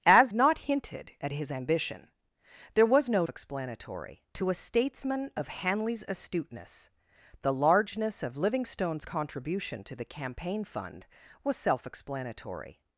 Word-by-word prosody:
As 255 -4 +10
not 275 +8 +6
hinted 280 -1 -3
at 140 0 -4
his 145 0 -4
ambition. 145 +5 -1 0.6
There 220 - +9
was 265 +3 +5
no 195 -7 +3
explanatory. 130 -7 -6
To 190 -1 -1
a - - +2
statesman 270 +6 +1
of - - -4
Hanley's 215 +4 -1
astuteness, 170 -9 -4 0.5
the 135 - +1
largeness 200 +9 +3
of 125 +2 -5
Livingstone's 190 - -1
contribution 150 - -4
to - - -8
the 120 - -8
campaign 170 - -6
fund - - -9 0.4
was 280 -1 +1
self 125 - +2
explanatory. 130 -5 -6
185 Hz, 130 wpm, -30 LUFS, 140-230 Hz, 0.6 s, As